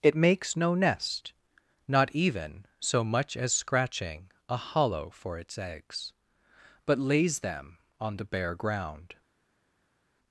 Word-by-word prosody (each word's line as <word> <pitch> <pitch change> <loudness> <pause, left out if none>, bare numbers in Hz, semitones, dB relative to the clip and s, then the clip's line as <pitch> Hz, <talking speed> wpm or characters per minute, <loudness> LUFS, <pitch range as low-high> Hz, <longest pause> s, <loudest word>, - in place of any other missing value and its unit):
It 150 0 +8
makes 175 +4 +5
no 170 +1 +3
nest, 185 0 +1 0.5
not 135 0 +5
even 100 - -1
so 125 -2 +2
much 120 +5 0
as 125 -1 +1
scratching 95 - 0 0.2
a - - 0
hollow - - 0
for 85 -2 -9
its 85 +6 -12
eggs, 85 -6 -8 0.7
but 145 -2 +4
lays 145 +4 +3
them 70 +5 -7 0.2
on 110 -1 -4
the 110 - -7
bare 90 -4 -3
ground. 90 -6 -5
110 Hz, 130 wpm, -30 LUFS, 90-145 Hz, 0.7 s, It